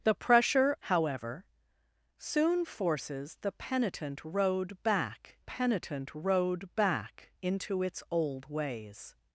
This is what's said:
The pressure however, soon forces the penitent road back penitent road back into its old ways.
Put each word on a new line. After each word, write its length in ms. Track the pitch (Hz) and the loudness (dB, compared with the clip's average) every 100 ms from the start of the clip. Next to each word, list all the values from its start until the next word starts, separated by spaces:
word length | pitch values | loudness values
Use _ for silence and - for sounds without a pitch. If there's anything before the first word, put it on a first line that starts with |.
The 120 | - | 2
pressure 580 | 208 - 240 233 269 269 285 | 0 6 6 6 4 2 0
however, 640 | - 180 156 135 117 147 - _ _ _ _ _ _ _ | 0 2 2 -2 -6 -10 -14 _ _ _ _ _ _ _
soon 460 | - 302 320 349 | -2 2 4 2
forces 720 | 339 - 180 151 - 139 143 - | -2 -2 0 0 -2 -8 -8 -6
the 100 | 202 | -6
penitent 720 | - - 262 226 - 143 139 | -6 -4 0 0 -2 -6 -6
road 540 | 156 190 190 185 185 196 | -4 0 2 2 -2 -4
back 560 | 220 196 117 110 - _ | 0 2 0 -6 -20 _
penitent 760 | - - 247 214 - 139 135 | -14 -2 0 0 -2 -6 -6
road 560 | 156 180 190 180 180 185 | -4 0 2 2 -2 -4
back 580 | - 202 131 107 - - _ | 0 2 2 -4 -16 -20 _
into 420 | 180 190 - 190 | -2 -2 -2 -2
its 180 | 185 - - | -2 -4 -2
old 400 | 170 156 135 131 | 0 0 -4 -6
ways. 680 | 147 143 117 104 104 - _ _ | -4 -4 -6 -10 -16 -20 _ _